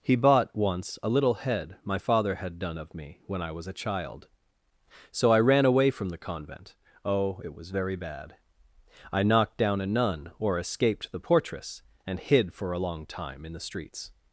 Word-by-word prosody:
He 130 - +5
bought 130 0 +5
once 95 -3 -2
a 110 - -1
little 125 -1 +4
head 100 - -4
my - - -2
father 110 -4 +2
had 90 -2 -8
done 85 -2 -5
of 80 +1 -12
me 75 -3 -13
when 95 -2 -4
I 85 -1 -5
was 85 +2 -10
a 95 - -7
child. - - -6 0.8
So 120 - +4
I 110 - +8
ran 135 +4 +6
away 135 +1 +6
from 100 -7 -6
the 85 - -8
convent 80 -3 -11 0.3
oh, 100 -1 -1
it - - -9
was 85 +2 -15
very 95 -1 -2
bad; 85 -6 -10 0.8
I 95 0 +2
knocked 110 +1 +4
down 100 -4 +1
a 95 - -3
nun 100 -7 -1
or 100 -5 0
escaped 105 +5 -1
the - - -7
portress, - - 0 0.2
and 95 -1 -5
hid 115 - +3
for 95 -3 -6
a 90 - -3
long 85 -4 -4
time 70 +1 -10
in 80 - -11
the 80 - -10
streets. - - -9
95 Hz, 195 wpm, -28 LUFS, 85-115 Hz, 0.8 s, I